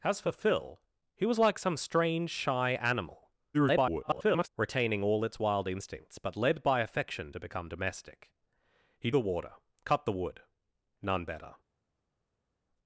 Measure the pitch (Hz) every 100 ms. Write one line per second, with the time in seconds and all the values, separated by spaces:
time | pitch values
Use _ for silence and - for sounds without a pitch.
0 | 170 202 180 - 214 113 65 76 _ _
1 | _ _ 214 226 220 - 185 160 - 170
2 | 165 165 170 - - 127 127 127 120 123
3 | 92 - _ _ _ 147 139 156 - 160
4 | - - 214 165 - - 110 131 117 104
5 | 101 107 107 - 107 101 95 92 - -
6 | - - 95 98 123 160 143 127 110 -
7 | 135 - 76 85 87 92 85 85 95 -
8 | - - - _ _ _ _ _ _ _
9 | 120 139 104 87 - - _ _ - 147
10 | - 95 87 - _ _ _ _ _ _
11 | 101 92 82 78 73 - _ _ _ _
12 | _ _ _ _ _ _ _ _